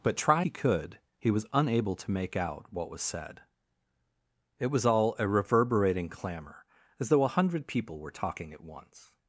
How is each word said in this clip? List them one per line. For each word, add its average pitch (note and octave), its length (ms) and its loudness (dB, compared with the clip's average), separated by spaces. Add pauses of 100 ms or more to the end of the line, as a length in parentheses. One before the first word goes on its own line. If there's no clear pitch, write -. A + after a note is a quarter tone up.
But - 140 0
try D#3 280 4
he - 100 0
could E2+ 500 -2 (180)
he A#2 120 0
was G#2+ 220 0
unable A#2 440 0
to - 140 -10
make F#2 260 -4
out E2 340 -6
what F2 200 -6
was D#2+ 120 -12
said. D#2 400 -10 (1160)
It B2 100 -2
was B2+ 180 0
all A2+ 320 4
a G#2+ 100 0
reverberating G2+ 840 2
clamor, - 540 -10 (340)
as A2+ 120 -6
though C#3+ 140 4
a C3 40 2
hundred E3+ 380 0
people E2+ 340 -6
were D2+ 120 -12
talking E2 420 -8
at D#2 100 -20
once. - 480 -20 (160)